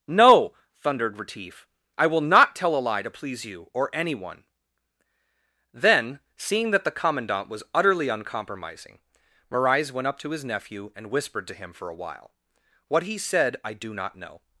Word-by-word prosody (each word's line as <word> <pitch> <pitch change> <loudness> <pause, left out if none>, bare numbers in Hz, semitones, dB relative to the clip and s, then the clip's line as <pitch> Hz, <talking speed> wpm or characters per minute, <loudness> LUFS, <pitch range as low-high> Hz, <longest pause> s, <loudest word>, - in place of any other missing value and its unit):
"No," 225 - +8 0.2
thundered 115 -7 -3
Retief, 100 -3 -13 0.3
"I 155 - +4
will 160 0 0
not 150 - +7
tell 175 -4 0
a - - +1
lie 115 -5 -2
to - - -9
please 125 -4 -9
you 90 -6 -15
or - - -2
anyone." 150 - -6 1.3
Then, 130 +5 +4 0.2
seeing 220 +2 -2
that 195 - +3
the - - -1
commandant 120 - -3
was 105 - -11
utterly 170 -3 +3
uncompromising, 110 -1 -9 0.5
Marais 130 +3 +1
went 130 +1 -5
up 140 0 -3
to 150 - -9
his 160 -4 -7
nephew 105 -3 -8
and 105 +1 -16
whispered - - -4
to - - -10
him - - -16
for - - -12
a - - -12
while. - - -13 0.5
What 160 +3 +1
he 210 +3 -7
said 180 -10 0
I 110 - -8
do 110 +1 -12
not 95 -1 -8
know. 85 -2 -17
130 Hz, 175 wpm, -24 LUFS, 105-160 Hz, 1.3 s, No